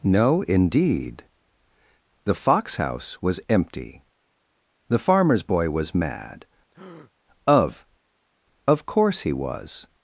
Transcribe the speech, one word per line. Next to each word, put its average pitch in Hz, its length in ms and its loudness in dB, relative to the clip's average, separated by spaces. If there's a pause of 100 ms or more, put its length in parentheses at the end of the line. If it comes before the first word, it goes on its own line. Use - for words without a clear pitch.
No, 117 400 4
indeed. 90 800 0 (1000)
The 101 80 0
Fox - 440 0
House 64 440 -6
was 90 180 -2 (100)
empty. 73 540 -2 (840)
The 117 100 2
Farmer's 175 440 4
Boy 85 260 0
was 80 260 -4
mad. 62 500 -4 (1000)
Of 104 380 2 (800)
Of 147 200 2
course 214 340 0
he 73 120 -2
was. 65 540 -8 (160)